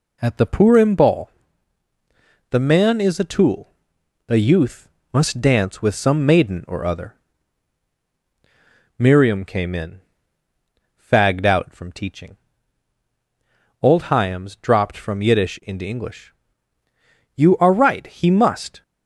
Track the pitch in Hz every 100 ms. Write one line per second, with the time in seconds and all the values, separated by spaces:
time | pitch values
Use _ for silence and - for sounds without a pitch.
0 | _ _ 120 - 110 - 214 233 220 185
1 | 135 90 - _ _ _ _ _ _ _
2 | _ _ _ _ _ 123 135 165 214 233
3 | 196 165 185 - 165 92 - _ _ _
4 | _ _ _ 117 107 185 123 - _ _
5 | _ 131 160 123 135 120 95 - 107 -
6 | 135 151 139 170 113 90 - 90 87 85
7 | 90 _ _ _ _ _ _ _ _ _
8 | _ _ _ _ _ _ _ _ _ -
9 | 123 147 127 98 92 98 87 90 80 95
10 | _ _ _ _ _ _ _ _ _ _
11 | _ 113 101 90 98 92 - _ 90 -
12 | 98 - 95 - _ _ _ _ _ _
13 | _ _ _ _ _ _ _ _ 127 170
14 | - 135 95 92 95 - - 110 104 -
15 | - 101 107 110 92 - - 95 92 123
16 | 104 - - _ _ _ _ _ _ _
17 | _ _ _ - 156 185 175 190 277 95
18 | - - 175 190 220 - - - _ _